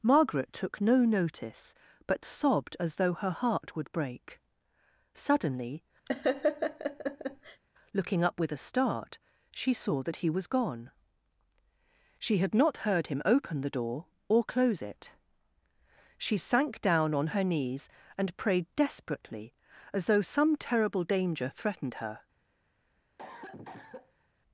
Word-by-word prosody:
Margaret 245 - +5
took 185 +2 -6
no 245 +4 +6
notice, 170 - -1 0.3
but - - -1
sobbed 285 -3 +1
as 165 -3 -2
though 180 -2 +2
her 190 +2 -2
heart 230 +5 -1
would 155 -3 -6
break. 135 -7 -6 0.7
Suddenly, 145 - -1 2.1
looking 190 -2 +1
up 175 0 +1
with 160 -2 0
a 150 - -4
start, 260 - -1 0.3
she 260 - 0
saw 140 - -1
that 165 - -4
he 165 - 0
was 180 +2 -2
gone. 145 - -2 1.3
She 210 -5 +2
had 195 +3 +1
not 265 -3 +3
heard 175 -5 +2
him 140 -1 -2
open 195 - +3
the 140 0 -3
door 125 +5 -4 0.2
or 230 +2 +5
close 245 -4 +2
it. 105 - -9 1.0
She 210 - +1
sank 245 - +1
down 160 -5 +3
on 145 +2 +1
her 195 0 +1
knees 140 -6 -2 0.3
and 195 -3 -2
prayed 180 -5 +2
desperately, 140 - -3 0.4
as 195 -3 -2
though 205 -1 +5
some 300 - +3
terrible 215 -8 +1
danger 170 -8 0
threatened 175 - -4
her. 110 -1 -8
180 Hz, 125 wpm, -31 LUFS, 150-220 Hz, 2.1 s, no